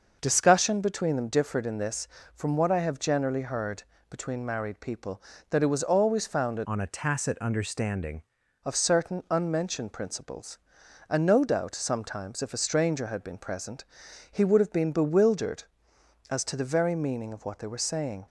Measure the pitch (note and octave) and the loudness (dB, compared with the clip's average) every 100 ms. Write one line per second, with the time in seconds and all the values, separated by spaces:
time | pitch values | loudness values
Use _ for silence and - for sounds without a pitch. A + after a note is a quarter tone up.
0 | _ _ C3+ - F3 F3+ - G#3 G3 - | _ _ 0 4 8 6 6 0 -2 0
1 | E3+ C#3 A#2 D3 C#3+ C3+ A2+ G#2+ G#2 - | 0 0 2 2 2 -2 -2 -2 -4 -4
2 | - - - - D3+ D3 E3+ F#3 E3+ C#3 | -10 -16 -20 -4 -2 2 2 2 0 -2
3 | - C#3+ C3+ C3+ B2+ B2 G#2 G2+ - _ | 0 2 2 -2 -2 -4 -4 -6 -12 _
4 | _ - - B2 A#2+ A2+ G#2+ G2 - A2+ | _ -12 -6 -6 -4 -4 -4 -6 -8 -6
5 | G2+ F#2+ - - _ D3+ D3 C#3 C#3+ F#3 | -6 -8 -12 -20 _ 2 2 2 2 4
6 | G#3+ A3 - D3+ B2 A2+ G#2+ G#2+ G2 - | 4 2 -2 -2 -2 -2 -2 -2 -4 -2
7 | D3+ C#3+ - - A#2 A2 G2+ - G#2+ G2+ | -2 0 -2 -2 0 -2 -2 -4 -2 -2
8 | D#2+ D#2+ _ _ _ _ C#3 - - E3+ | -4 -8 _ _ _ _ -6 -2 2 2
9 | E3+ F3+ - E3 E3+ D#3+ F3+ - A2 - | 2 -8 -2 0 2 -2 -2 -6 -8 -6
10 | F#2+ - - B1+ - - _ _ - - | -8 -8 -10 -12 -12 -18 _ _ -20 -20
11 | - D#3 E3 A3+ C4+ G#2 F#2+ - - A#2 | -4 2 6 4 4 0 -2 -8 -2 -2
12 | G#2+ G#2 F#2+ A2+ C3+ A#2+ - D#3 E3 D3 | -2 -8 -8 -6 -6 -4 0 2 2 0
13 | A2+ G#2+ F#2 F2 - F#2 - B2 - - | -4 -6 -8 -10 -8 -8 -8 -12 -16 -20
14 | - - - - G3 G#3 G3 E3 D#3+ D#3 | -20 -20 -10 0 4 6 4 2 0 2
15 | D3+ F3 A3 G#3 G2+ - - _ _ _ | 4 6 6 4 -2 -6 -14 _ _ _
16 | _ _ - C3 - C3+ C3 E3 E3+ E3+ | _ _ -6 -4 -4 -4 0 2 2 2
17 | D3 A#2+ A2 G#2+ G2+ G#2 G#2+ A#2+ - D#3+ | 0 -2 -6 -6 -8 -6 -8 -4 -4 -2
18 | C#3+ G2 G2 | -4 -6 -8